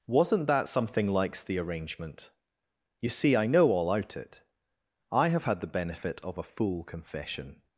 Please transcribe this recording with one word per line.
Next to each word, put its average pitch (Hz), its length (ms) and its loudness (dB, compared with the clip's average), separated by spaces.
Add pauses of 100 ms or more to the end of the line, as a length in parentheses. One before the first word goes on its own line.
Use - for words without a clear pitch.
Wasn't 156 400 4
that 143 220 2
something 110 400 0
likes 95 360 0
the 95 160 -2
arrangement? 82 720 -8 (680)
You 120 80 -2
see 135 280 4
I 107 100 2
know 147 240 6
all 87 200 2
out 101 260 -2
it. - 260 -14 (680)
I 143 180 4
have 165 160 0
had 98 160 0
the 98 60 -6
benefit 85 560 -6
of 87 140 -8
a 90 60 -6
full 92 400 -4
confession." 73 800 -10 (140)